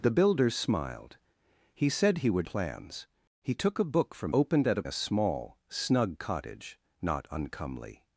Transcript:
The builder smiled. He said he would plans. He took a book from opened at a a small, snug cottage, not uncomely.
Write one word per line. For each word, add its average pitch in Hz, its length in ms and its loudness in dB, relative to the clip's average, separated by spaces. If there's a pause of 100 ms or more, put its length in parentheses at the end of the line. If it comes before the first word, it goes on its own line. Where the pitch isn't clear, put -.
The 120 100 4
builder 151 380 4
smiled. 64 680 -2 (580)
He 143 120 0
said 104 320 2
he 110 120 4
would 90 160 2
plans. 76 640 -6 (380)
He 127 100 -2
took 202 240 0
a 214 60 2
book 156 320 0
from 82 180 -4
opened 143 340 4
at 104 120 2
a 90 60 -4
a 67 60 -6
small, 90 680 -2 (120)
snug 117 500 0
cottage, 55 580 -8 (240)
not 78 300 -2
uncomely. 67 720 -8 (120)